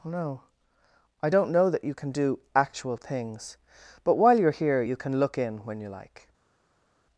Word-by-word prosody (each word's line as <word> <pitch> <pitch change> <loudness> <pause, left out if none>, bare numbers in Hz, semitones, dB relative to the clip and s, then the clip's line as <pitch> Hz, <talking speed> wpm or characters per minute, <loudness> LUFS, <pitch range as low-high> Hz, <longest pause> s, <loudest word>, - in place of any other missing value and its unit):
No 160 -6 -7 0.8
I 150 - +2
don't 195 0 +3
know 180 +2 +5
that - - -3
you 145 - -4
can 140 -1 -9
do 140 -2 -1 0.2
actual 135 -2 +1
things. 115 -3 -9 0.5
But - - +4
while 235 +1 +7
you're 160 -6 +4
here 145 -5 0
you 125 +2 -3
can 135 0 -4
look 140 0 0
in 115 -4 -4
when 105 0 -11
you 105 - -11
like. 95 -2 -17
135 Hz, 175 wpm, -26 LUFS, 120-155 Hz, 0.8 s, while